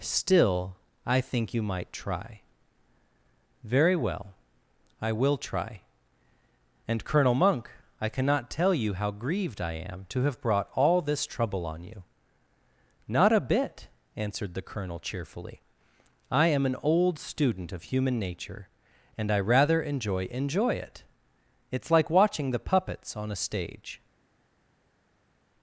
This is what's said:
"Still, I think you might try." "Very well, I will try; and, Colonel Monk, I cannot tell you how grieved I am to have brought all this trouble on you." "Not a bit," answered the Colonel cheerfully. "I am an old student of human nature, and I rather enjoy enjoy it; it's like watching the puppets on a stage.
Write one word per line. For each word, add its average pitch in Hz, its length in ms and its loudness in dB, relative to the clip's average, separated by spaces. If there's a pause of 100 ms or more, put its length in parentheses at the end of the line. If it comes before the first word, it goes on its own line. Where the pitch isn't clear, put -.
"Still, 92 720 4 (280)
I 127 160 2
think 117 340 -4
you 117 80 0
might 98 300 -4
try." 95 520 -6 (1200)
"Very 147 320 4
well, 95 400 -2 (640)
I 113 100 0
will 135 260 2
try; 98 440 -6 (1040)
and, 113 160 -2
Colonel 135 320 4
Monk, 147 340 2 (300)
I 110 100 -2
cannot 135 400 0
tell 185 240 2
you 110 200 0
how 104 180 -2
grieved 127 500 -4
I 82 120 -2
am 87 380 -8
to 127 120 0
have 135 180 -2
brought 101 360 2
all 165 240 4
this 147 260 -4
trouble 95 400 -2
on 80 160 -6
you." 92 220 -14 (1040)
"Not 160 240 4
a 208 80 4
bit," 196 480 -2 (260)
answered 104 400 -4
the 92 80 -4
Colonel 90 380 -6
cheerfully. - 580 -10 (720)
"I 143 160 2
am 143 180 2
an 131 120 0
old 170 420 2
student 95 540 -2
of 87 100 -8
human 131 380 0
nature, 92 480 -8 (480)
and 107 160 -2
I 101 80 4
rather 139 420 4
enjoy 107 440 -2
enjoy 143 480 -2
it; - 280 -10 (720)
it's 131 180 -4
like 160 180 4
watching 160 420 2
the 120 100 -2
puppets - 560 -2
on 107 160 -6
a 98 100 -6
stage. - 580 -6 (1600)